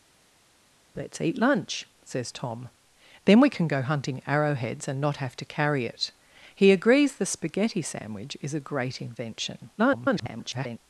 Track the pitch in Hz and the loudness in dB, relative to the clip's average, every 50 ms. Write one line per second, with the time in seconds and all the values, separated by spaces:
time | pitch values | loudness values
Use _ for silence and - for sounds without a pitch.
0 | _ _ _ _ _ _ _ _ _ _ _ _ _ _ _ _ _ _ _ - | _ _ _ _ _ _ _ _ _ _ _ _ _ _ _ _ _ _ _ -12
1 | 135 - - - - 160 - - 220 262 285 196 131 - - - - _ _ _ | -12 -12 -8 -4 -2 -2 0 2 2 2 2 0 -2 -6 -10 -10 -10 _ _ _
2 | _ - - 135 120 - - - - 123 113 117 123 117 _ _ _ _ _ _ | _ -8 -6 -6 -6 -6 -10 -10 -8 -8 -8 -10 -12 -16 _ _ _ _ _ _
3 | _ - - - _ - 196 233 285 285 - - 170 151 151 135 127 127 156 139 | _ -20 -20 0 _ 8 8 8 8 6 4 0 -2 0 0 -2 0 -2 -2 -2
4 | 120 156 131 135 _ - 139 147 151 147 143 117 - 110 127 147 - - 135 135 | -2 -6 -8 -8 _ -2 0 2 2 2 0 -2 -4 -6 -6 -6 -8 -6 -4 -2
5 | 143 147 143 - 139 123 - - 131 _ - - 151 147 147 135 117 113 - - | -2 -2 -2 -4 -8 -8 -8 -12 -14 _ -2 0 0 2 2 0 -2 -4 -6 -8
6 | - - _ _ _ _ _ - - - - - 196 196 196 180 - 220 247 285 | -10 -10 _ _ _ _ _ -20 -20 -20 0 6 8 8 8 8 6 6 6 6
7 | 294 269 - - 196 - - - - 160 - 190 202 233 - - - - - - | 6 2 0 -4 -4 -4 -4 -6 -6 -4 -2 -2 -2 0 -2 -4 -6 -4 -8 -10
8 | - 104 110 98 107 139 - - - 139 147 151 139 - 147 139 123 131 - - | -10 -10 -10 -10 -10 -12 -12 -10 -8 -6 -6 -6 -6 -4 -4 -4 -4 -4 -6 -8
9 | 135 127 117 - 120 113 107 - - - - - - 123 _ - 220 269 269 120 | -10 -12 -10 -10 -10 -10 -8 -8 -8 -10 -10 -12 -18 -18 _ 0 2 2 2 2
10 | 123 277 254 - - - - 113 - - - 131 127 120 117 - _ | 0 -2 -2 0 -2 -6 -10 -10 -10 -8 -6 -6 -6 -6 -8 -10 _